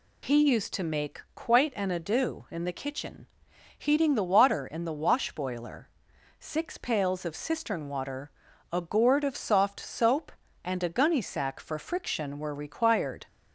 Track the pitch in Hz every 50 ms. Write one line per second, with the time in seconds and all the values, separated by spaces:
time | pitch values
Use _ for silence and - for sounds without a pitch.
0 | _ _ _ _ - - 285 294 302 294 247 220 - - - - 180 160 156 151
1 | 147 147 _ - - _ _ - - - 233 247 294 302 - - 202 190 180 170
2 | 165 - 214 262 262 165 104 - 117 _ 165 170 170 180 175 - - 285 294 -
3 | - - - - - _ _ _ _ _ _ - - - - _ - - 294 311
4 | 320 302 285 233 190 175 185 208 247 269 214 147 131 - - 165 170 170 156 147
5 | 151 170 226 269 - - - - 139 131 120 120 117 107 - - - _ _ _
6 | _ _ _ _ _ _ _ _ - - - 302 330 - - - - - 240 208
7 | 190 185 185 180 - 170 - - - - 320 - - - - 160 147 143 143 135
8 | 135 139 131 131 143 - _ _ _ - - _ _ _ - 180 170 - - 214
9 | 233 247 262 285 277 277 262 - - - 220 190 196 196 - - - - - -
10 | 240 226 254 320 - - - _ _ _ _ _ - 180 185 180 180 170 170 -
11 | 277 339 339 262 - - - 165 139 135 - - - - 156 151 - - - 370
12 | - - - - 151 139 143 147 151 151 147 143 147 147 - - 233 226 226 208
13 | 156 135 104 - - _ _ _ _ _